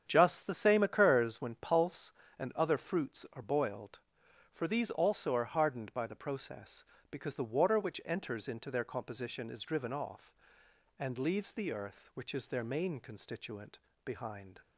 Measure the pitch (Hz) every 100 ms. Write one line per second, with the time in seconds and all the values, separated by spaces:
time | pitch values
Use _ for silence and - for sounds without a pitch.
0 | - 135 175 - - 180 214 208 202 -
1 | 196 131 117 - 123 117 - 165 175 -
2 | - _ - - 127 - 160 147 - 180
3 | 135 - - - 104 147 123 104 104 -
4 | _ _ _ _ _ - 165 226 220 -
5 | 185 202 - 123 117 165 156 123 107 127
6 | 113 107 - 139 - 127 101 - - -
7 | _ 143 156 - 117 120 180 220 185 -
8 | - 175 - 113 117 117 143 123 117 127
9 | 120 113 120 - 117 120 - 156 123 139
10 | 123 101 - _ _ _ _ _ _ _
11 | 135 120 143 196 202 - 190 107 101 -
12 | - - - 139 - 127 117 139 185 139
13 | - 107 - 113 - 104 104 - _ _
14 | - 117 113 104 95 92 _